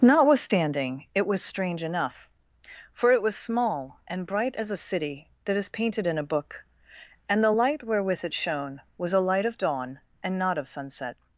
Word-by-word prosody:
Notwithstanding 180 - +5
it 200 +1 +1
was 200 -3 +5
strange 180 -3 -1
enough: 170 +1 -4 0.6
for 245 0 +3
it 250 -2 +5
was 215 0 +1
small 225 - -1
and 180 +1 -6
bright 215 +7 -2
as 220 -1 -2
a 200 - -2
city 150 -5 -1 0.2
that 200 -1 0
is 200 0 +1
painted 220 -3 -2
in 165 -2 -1
a 150 - -2
book, 145 0 -5 0.6
and 205 +2 +3
the 220 - +5
light 245 +6 +2
wherewith 200 -6 -1
it 170 -3 -5
shone 140 -4 -3 0.2
was 175 +1 0
a 190 - +5
light 190 +2 +1
of 230 0 -3
dawn 135 - -3 0.2
and 185 0 -3
not 185 -1 0
of 140 -2 -3
sunset. 140 - -2
185 Hz, 185 wpm, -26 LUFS, 155-220 Hz, 0.6 s, Notwithstanding